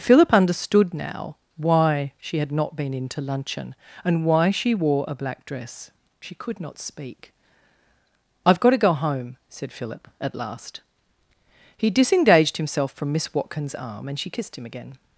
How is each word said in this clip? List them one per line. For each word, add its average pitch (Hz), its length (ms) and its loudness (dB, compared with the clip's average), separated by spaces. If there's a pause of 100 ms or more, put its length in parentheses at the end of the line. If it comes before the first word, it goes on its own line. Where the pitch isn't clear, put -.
Philip 285 320 6
understood 185 600 2
now - 420 -10 (200)
why 156 600 2
she - 220 -6
had 147 120 -4
not 151 240 -2
been 139 160 -4
in 131 180 -6
to - 120 -8
luncheon 135 540 -8 (280)
and 165 220 0
why 160 240 4
she 233 240 0
wore 151 340 0
a 139 60 -6
black 131 320 -8
dress. - 460 -12 (280)
She - 140 -16
could - 260 -10
not 151 200 -12
speak. - 560 -14 (1080)
"I've 175 160 6
got 247 120 6
to 254 80 2
go 202 140 4
home," 131 440 -4 (100)
said - 240 -12
Philip, - 360 -10 (140)
at 139 140 -6
last. 113 440 -10 (1000)
He 220 140 0
disengaged 226 640 6
himself 147 380 -4
from 143 180 -4
Miss 151 220 -4
Watkin's 147 420 -4
arm, 123 320 -10
and 143 100 -8
she - 120 -8
kissed - 280 -10
him 123 80 -14
again. 123 320 -14 (220)